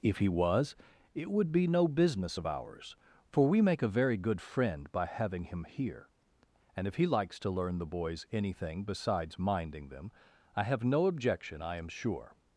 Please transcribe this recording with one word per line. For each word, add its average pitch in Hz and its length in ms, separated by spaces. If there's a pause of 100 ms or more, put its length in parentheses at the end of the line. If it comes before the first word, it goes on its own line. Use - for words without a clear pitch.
If 104 160
he 98 120
was, 87 460 (380)
it 165 160
would 196 220
be 175 160
no 175 200
business 139 520
of 85 100
ours, - 500 (360)
for 139 160
we 214 140
make 180 200
a 117 60
very 120 280
good 98 240
friend 82 520
by 90 160
having 92 380
him 85 180
here; - 440 (680)
and 98 100
if 101 120
he 175 100
likes 107 320
to 101 100
learn 90 300
the 82 140
boys 82 380
anything 98 520
besides 92 560
minding 82 480
them, 67 240 (440)
I 104 60
have 117 220
no 147 240
objection 117 560
I 85 140
am 82 100
sure. 80 480 (200)